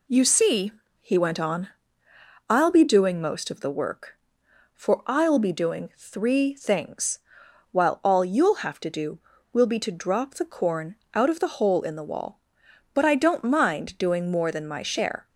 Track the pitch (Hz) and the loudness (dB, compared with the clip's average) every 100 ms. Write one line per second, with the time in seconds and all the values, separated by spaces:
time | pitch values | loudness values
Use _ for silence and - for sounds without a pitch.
0 | _ 254 247 - 440 220 202 - _ _ | _ 2 4 4 2 2 -2 -10 _ _
1 | - 185 170 170 160 170 190 _ _ _ | -2 0 2 0 -4 -4 -8 _ _ _
2 | _ - - - - 240 330 339 320 202 | _ -20 -20 -20 0 2 4 6 6 6
3 | 190 175 160 - - - 139 143 110 - | 4 -2 -4 -6 -8 -6 -6 -4 -6 -6
4 | - _ _ _ _ _ _ _ - - | -16 _ _ _ _ _ _ _ 0 0
5 | - 277 330 285 208 165 165 165 170 _ | 0 0 2 2 0 -2 -4 -4 -12 _
6 | - 202 226 269 277 277 - 190 - - | -16 -4 0 0 0 -4 -2 -2 -2 -8
7 | - - _ - - _ _ 180 170 - | -8 -8 _ -20 -20 _ _ 0 0 2
8 | 202 185 185 208 370 - 151 - 160 156 | 2 2 2 2 2 2 -4 -8 -8 -6
9 | 151 165 _ _ _ 233 240 226 220 170 | -8 -8 _ _ _ 2 2 0 -4 -6
10 | 180 202 269 - 330 - 175 160 160 208 | -4 -2 -4 -8 -10 -2 -2 -2 -8 -16
11 | _ 208 277 320 370 - 202 180 - 156 | _ 0 0 0 -4 0 2 2 -2 -8
12 | 151 - - - _ _ _ _ _ - | -8 -8 -8 -12 _ _ _ _ _ 0
13 | 302 285 320 349 233 302 233 147 - - | 2 4 2 0 -2 2 0 -2 -10 -4
14 | 180 175 175 175 165 156 151 147 - - | -2 0 -2 0 -2 -4 -8 -8 -6 -2
15 | - - _ | -4 -4 _